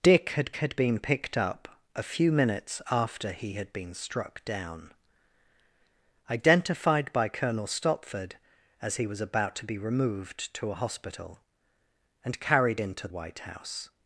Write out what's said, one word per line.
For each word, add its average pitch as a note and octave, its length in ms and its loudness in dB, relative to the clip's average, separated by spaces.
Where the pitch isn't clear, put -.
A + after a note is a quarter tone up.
Dick F3+ 260 8
had C#3 260 -2
had - 220 -2
been A#2+ 240 2
picked - 380 -2
up G2 320 -2
a A2 80 -6
few E3 300 2
minutes A#2+ 480 2
after A2+ 420 0
he G2+ 220 -8
had G2 200 -8
been F2+ 180 -8
struck - 540 -8
down, E2+ 460 -8
identified D#3+ 840 4
by A2+ 160 2
Colonel A2 380 -2
Stopford - 720 -4
as G#2+ 160 -4
he A#2 100 0
was G2+ 140 -8
about G#2 360 0
to A2 100 -10
be G#2+ 100 -4
removed G#2+ 800 -2
to G#2+ 160 -4
a F#2+ 40 -4
hospital, F2 680 -8
and B2 160 -4
carried B2 400 4
into G2 300 -6
White E2+ 320 -10
House. - 520 -12